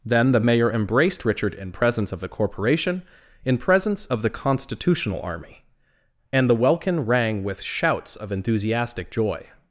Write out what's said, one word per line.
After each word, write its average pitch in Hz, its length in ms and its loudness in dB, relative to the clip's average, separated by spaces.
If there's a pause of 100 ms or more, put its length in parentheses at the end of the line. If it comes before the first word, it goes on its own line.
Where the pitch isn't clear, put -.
Then 120 280 4
the 123 80 4
mayor 117 320 4
embraced 117 540 0
Richard 104 280 0
in 95 180 -12
presence 113 400 0
of 90 100 -8
the 92 80 -8
corporation, 135 720 -2 (420)
in 127 120 2
presence 190 500 2
of 113 140 -2
the 113 100 0
Constitutional - 920 -2
Army; 85 420 -10 (720)
and 131 160 4
the 117 80 6
welkin 165 440 2
rang 110 420 0
with 98 180 -6
shouts - 540 -4
of 101 160 -10
enthusiastic 110 800 -2
joy. 104 400 -4 (180)